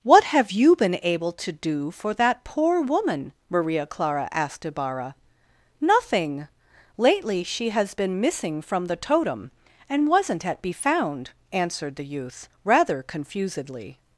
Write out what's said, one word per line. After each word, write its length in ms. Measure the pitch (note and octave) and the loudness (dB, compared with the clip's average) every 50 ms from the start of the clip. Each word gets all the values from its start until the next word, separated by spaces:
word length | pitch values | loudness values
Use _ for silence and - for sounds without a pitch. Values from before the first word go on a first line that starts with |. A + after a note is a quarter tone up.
| _ | _
"What 200 | A3+ D#4 G4+ G#4+ | 10 8 8 8
have 280 | - D4 D4 A#3+ - | 6 2 2 2 2
you 240 | F#3+ G#3 B3+ D#4+ F4 | 2 6 6 6 8
been 240 | - A#3 F#3 F3+ - - | 6 4 0 0 0 0
able 280 | F3 E3+ E3 E3 E3+ - | 0 0 0 -2 -6 -6
to 180 | - - G3 | -6 -8 -8
do 400 | D#3+ D3+ - D#3+ D3+ C#3+ C#3+ D3+ | -8 -4 -4 -2 -2 -2 -4 -6
for 240 | F3+ - - G#3+ G#3 | -8 -6 -6 -6 0
that 280 | - A#3+ B3 A#3 - _ | 2 2 2 2 -2 _
poor 380 | - - D4+ D#4 E4 F4 F4 | -8 -2 0 2 2 2 2
woman?" 520 | D4 B3 D4 F#4 A4+ D#4 F3+ C#3+ C3+ C3+ _ _ _ _ | 0 0 0 0 0 0 -2 -4 -6 -10 _ _ _ _
Maria 340 | F3 F3 E3 D#3+ D#3+ D#3 C#3+ | 0 0 0 0 -2 -2 -4
Clara 420 | D3+ - - E3+ D3+ D3 C#3+ C3 - | -6 -4 -4 -2 -2 0 -2 -4 -4
asked 340 | - D#3+ D#3 C#3 - - - | -2 -4 -4 -4 -6 -10 -10
Ibarra. 500 | D#3+ C#3+ C#3+ C#3 C3 C3 C3 B2 C3 C#3+ _ _ _ _ _ _ _ _ _ _ _ _ _ | -8 -6 -4 -6 -4 -4 -6 -8 -10 -12 _ _ _ _ _ _ _ _ _ _ _ _ _
"Nothing! 680 | D4 E4+ G#4 B4 A#4+ - - G3 E3 D3 C#3+ C#3+ D3 - _ _ _ _ _ - _ _ _ | 2 4 4 2 2 0 -2 -2 0 -2 -6 -8 -10 -14 _ _ _ _ _ -20 _ _ _
Lately 460 | - A3+ C4+ G4 G4+ - A3 G3 F3 F3 | 2 4 4 4 4 0 -4 -4 -4 -4
she 260 | - - - A#3 A3+ | -6 -6 -4 -4 -2
has 240 | G#3 A3+ G3+ F#3+ | 0 0 -2 -2
been 300 | - - G3 F#3+ F#3 F#3 | -2 -4 -2 -2 0 0
missing 400 | A3 D#4+ - - - E3+ D#3 D3+ | 0 0 -2 -2 -6 -6 -6 -6
from 260 | D#3+ - G3+ F3+ F3+ | -6 -4 -4 -4 -2
the 80 | F3 F3 | -4 -6
totem 560 | E3+ - - D4 E4 D#4+ F#3 B2+ G#2+ F2+ - _ _ _ _ _ _ - _ | -6 -2 0 0 0 2 -2 -4 -6 -10 -16 _ _ _ _ _ _ -10 _
and 180 | C#4 C#4+ D4 | 0 0 2
wasn't 380 | D4 E4+ G4 F#4+ - - - - | 4 4 2 2 0 -4 -4 -2
at 160 | F#3 D#3 - | -6 -6 -4
be 100 | - F#3 | -6 -8
found," 600 | F3 - - C#4+ D#4 F4 B3 D#3+ C#3+ C3 B2+ - _ _ _ _ | -6 -2 -2 0 0 2 0 -2 -4 -8 -12 -14 _ _ _ _
answered 460 | - F#3+ F3 F3 - - D#3 C#3+ C#3 | -4 -4 -2 -2 -4 -8 -8 -10 -8
the 80 | D3+ C#3+ | -10 -12
youth, 420 | C#3 C#3+ C#3+ B2+ B2+ - - - _ _ _ _ | -8 -8 -8 -10 -10 -14 -18 -20 _ _ _ _
rather 400 | G3 A#3 D4+ F4 - D#3+ C3+ - | 2 4 4 4 2 -2 -6 -6
confusedly. 960 | - - D#3+ C#3+ - - G3+ F#3+ F#3+ - D3+ C3 C#3 C3 A#2+ G#2 A2+ B2+ _ _ _ _ | -8 -8 -10 -10 -6 -6 -4 -4 -4 -4 -8 -10 -10 -12 -12 -12 -14 -16 _ _ _ _